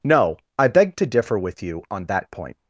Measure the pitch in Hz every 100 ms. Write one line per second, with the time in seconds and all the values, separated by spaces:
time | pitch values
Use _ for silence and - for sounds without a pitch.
0 | 143 151 90 78 _ - 135 175 196 -
1 | 151 120 - 107 90 - 90 82 - 98
2 | 90 95 - - 71 -